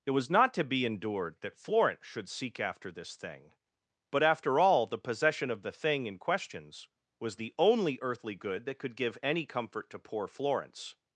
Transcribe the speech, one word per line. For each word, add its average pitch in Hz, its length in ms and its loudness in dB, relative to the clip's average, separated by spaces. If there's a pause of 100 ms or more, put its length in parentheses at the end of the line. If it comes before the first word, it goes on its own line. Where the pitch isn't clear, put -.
It 139 60 0
was 135 180 2
not 233 260 6
to 175 80 0
be 131 220 0
endured 101 560 -2
that - 180 -10
Florence 175 460 2
should 104 220 -8
seek - 320 -8
after 95 320 -4
this 85 240 -12
thing; 73 380 -14 (560)
but, 139 140 2
after 151 360 4
all, 170 280 6
the 113 100 -6
possession 131 540 0
of 107 100 -4
the 101 100 -6
thing 143 360 -2
in 98 100 -8
questions 87 720 -6 (320)
was 113 160 -6
the 113 240 -8
only 185 420 4
earthly 120 340 -4
good 95 300 -6
that 135 140 -6
could 120 160 -8
give 117 260 -2
any 151 240 -2
comfort 113 460 -6
to 104 80 -12
poor 104 280 -6
Florence. - 680 -4 (200)